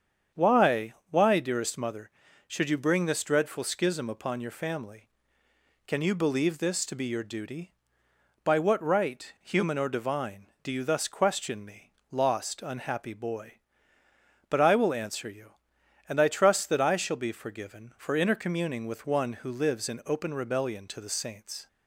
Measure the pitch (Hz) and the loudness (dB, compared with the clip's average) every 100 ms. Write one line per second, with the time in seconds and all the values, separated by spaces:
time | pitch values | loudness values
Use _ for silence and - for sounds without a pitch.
0 | _ _ _ - 180 247 175 117 113 - | _ _ _ 2 4 6 6 4 -4 -14
1 | _ 156 214 196 131 120 113 - 117 107 | _ 4 6 4 2 -2 -2 -4 -6 -6
2 | 107 _ _ _ _ - 147 147 151 180 | -18 _ _ _ _ -4 0 2 2 2
3 | 170 151 - 147 151 - 127 - 180 156 | 2 -2 2 2 2 -4 -6 -2 -2 -2
4 | 120 110 135 123 120 - 160 165 107 110 | -6 -6 -6 -6 -8 -8 -6 -6 -8 -16
5 | _ _ _ _ _ _ _ _ - 143 | _ _ _ _ _ _ _ _ -4 0
6 | 165 185 160 131 160 160 170 180 - 135 | 0 2 2 2 0 0 -2 -2 -6 -4
7 | 127 117 110 110 107 143 175 _ _ _ | -4 -4 -4 -8 -8 -12 -14 _ _ _
8 | _ _ _ _ - 156 175 214 156 196 | _ _ _ _ 2 4 4 0 2 2
9 | 170 123 - - - 180 170 143 139 127 | 2 -6 -18 -20 -2 0 0 0 0 -2
10 | 120 143 120 98 98 _ 139 131 131 156 | -2 -2 -4 -8 -20 _ -6 -4 0 0
11 | - - 196 - - 107 101 101 _ _ | -2 2 2 2 -8 -8 -10 -20 _ _
12 | _ 127 135 110 - - 156 127 - 120 | _ 0 2 2 -4 -10 -8 -8 -4 -6
13 | 117 104 117 110 110 _ _ _ _ _ | -6 -8 -6 -6 -10 _ _ _ _ _
14 | _ _ _ _ _ 139 156 214 214 123 | _ _ _ _ _ 4 6 6 2 0
15 | 110 - 117 104 110 _ _ _ _ _ | -6 -8 -10 -14 -20 _ _ _ _ _
16 | - 143 151 - 196 196 - 147 139 185 | -4 2 2 6 6 6 0 2 2 2
17 | - 143 120 - 120 107 101 110 117 _ | -2 -4 -4 -6 -12 -10 -14 -14 -20 _
18 | - 147 190 214 180 170 170 120 113 113 | -2 0 2 0 -2 -2 -2 -4 -6 -8
19 | 143 143 127 110 131 120 156 117 - 117 | 0 0 0 -4 -8 0 0 0 -4 -6
20 | - 151 165 139 120 127 135 104 98 - | -4 -4 -2 -6 -2 -2 -2 -6 -10 -14
21 | 104 - 120 104 - - - _ | -8 -8 -8 -12 -14 -16 -16 _